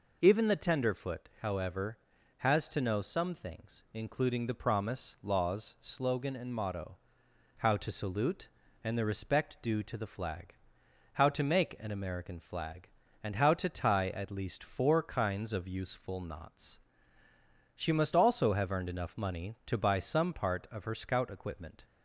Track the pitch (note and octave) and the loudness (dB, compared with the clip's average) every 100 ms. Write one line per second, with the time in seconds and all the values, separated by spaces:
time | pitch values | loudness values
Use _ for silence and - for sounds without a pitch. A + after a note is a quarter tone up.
0 | _ _ F3+ G#3 A3 F#3+ F3 D#3+ A#2 F#2+ | _ _ 6 8 4 2 2 4 2 0
1 | F#2 E2 - - A2 G2 F#2 F2+ G2+ A2+ | -4 -6 -10 -6 -2 0 -2 -2 -4 -6
2 | _ _ _ _ C3 D#3 - D3+ B2 G#2+ | _ _ _ _ 2 2 0 -2 0 0
3 | G2 E3 F3 F3 F2 - - - _ A2+ | 0 -2 -2 -6 -10 -12 -16 -18 _ -8
4 | A2 - B2+ A#2+ A#2+ B2 B2+ G#2 G2+ B2+ | -8 0 0 0 -2 -2 2 2 0 -4
5 | - - G2 G2 F2 G#2 - - - - | -8 -10 0 2 2 -2 -6 -12 -12 -2
6 | B2+ B2+ C3+ C3 B2 A#2+ G2 F2 - - | -2 0 -4 -6 -6 -2 -2 -4 -8 -14
7 | _ _ _ _ _ _ A2 G#2 - - | _ _ _ _ _ _ 2 2 -2 -4
8 | G2 F#2 B2+ F#3+ - _ _ _ A2+ A#2 | -4 0 -2 -2 -12 _ _ _ -4 0
9 | G#2+ G#2 - C#3+ - - A#2+ G#2+ G#2 G#2+ | 0 -2 2 0 0 -6 -2 -2 -2 -6
10 | G#2+ - F2 E2 - - _ _ _ _ | -8 -4 -4 -6 -12 -20 _ _ _ _
11 | _ - C#3+ C#3+ C#3+ F3+ E3+ - G#2+ G2+ | _ 2 2 4 2 2 0 -4 -6 -4
12 | F#2+ F2+ F2 F2 - F2 D#2+ E2 - - | -4 -4 -6 -12 -6 -6 -6 -8 -18 -20
13 | _ _ G#2+ G2+ C#3+ E3 F3+ - B2 G2 | _ _ -8 2 4 4 -2 0 2 4
14 | F#2+ - G2 G2 F#2+ - - - C3+ D#3+ | 2 -4 -6 -4 -6 -8 -10 0 4 4
15 | D#3 - G#2 G2 A2 G#2 F#2 F#2 F#2 - | 2 0 0 0 -2 -4 -2 -4 -4 -8
16 | - F#2 F2 D2+ E2 - - - _ _ | -8 -6 -6 -10 -12 -12 -12 -12 _ _
17 | _ _ _ _ _ _ _ - - D#3 | _ _ _ _ _ _ _ -4 0 2
18 | D3+ E3 A3+ - A#2+ G2 F#2 F#2+ F2+ F2+ | 4 6 6 6 2 4 0 0 -2 -4
19 | F2 - G2+ F2 F#2 A2+ - A2+ G#2 G2 | -4 -4 -4 -4 -8 -10 -4 0 2 2
20 | - D#3 F3 - F#2+ F2+ - A2 A2+ A2+ | 0 0 0 -2 -2 -2 -6 -10 -8 -8
21 | - B2 B2+ G2 G#2 - E2+ - - _ | -2 -2 -2 -6 -8 -8 -12 -14 -20 _